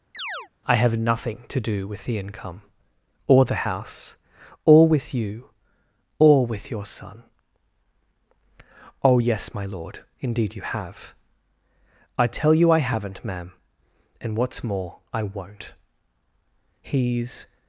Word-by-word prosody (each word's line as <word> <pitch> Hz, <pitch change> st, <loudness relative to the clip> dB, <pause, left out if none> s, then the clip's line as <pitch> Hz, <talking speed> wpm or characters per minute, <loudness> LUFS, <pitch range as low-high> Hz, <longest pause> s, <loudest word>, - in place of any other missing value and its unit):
I 120 Hz, -, +5 dB
have 115 Hz, 0 st, +2 dB
nothing 115 Hz, 0 st, -1 dB
to 135 Hz, -, -2 dB
do 105 Hz, -3 st, -3 dB
with 105 Hz, -1 st, -10 dB
the 115 Hz, -4 st, -3 dB
income, 95 Hz, -1 st, -11 dB, 0.6 s
or 130 Hz, 0 st, +8 dB
the -, -, -2 dB
house, -, -, -6 dB, 0.5 s
or 160 Hz, +1 st, +10 dB
with 155 Hz, -4 st, 0 dB
you, 115 Hz, -1 st, -5 dB, 0.7 s
or 145 Hz, -5 st, +8 dB
with 115 Hz, +4 st, -7 dB
your 105 Hz, -4 st, -6 dB
son." 105 Hz, +3 st, -11 dB, 1.8 s
"Oh, 130 Hz, -2 st, +6 dB
yes, 120 Hz, -3 st, +1 dB
my 100 Hz, -, -5 dB
lord, 95 Hz, -4 st, -10 dB, 0.2 s
indeed 115 Hz, -4 st, -2 dB
you 100 Hz, -, -10 dB
have." -, -, -8 dB, 1.0 s
"I 120 Hz, -, +5 dB
tell 155 Hz, +6 st, +2 dB
you 165 Hz, +1 st, +5 dB
I 160 Hz, 0 st, +5 dB
haven't, 110 Hz, -8 st, -4 dB
ma'am; 90 Hz, -4 st, -8 dB, 0.7 s
and 110 Hz, -2 st, -5 dB
what's 125 Hz, +2 st, -1 dB
more, 95 Hz, -6 st, -5 dB, 0.2 s
I 115 Hz, -, -1 dB
won't." 100 Hz, 0 st, -9 dB, 1.1 s
"He's 120 Hz, -2 st, -2 dB
115 Hz, 125 wpm, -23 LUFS, 100-125 Hz, 1.8 s, or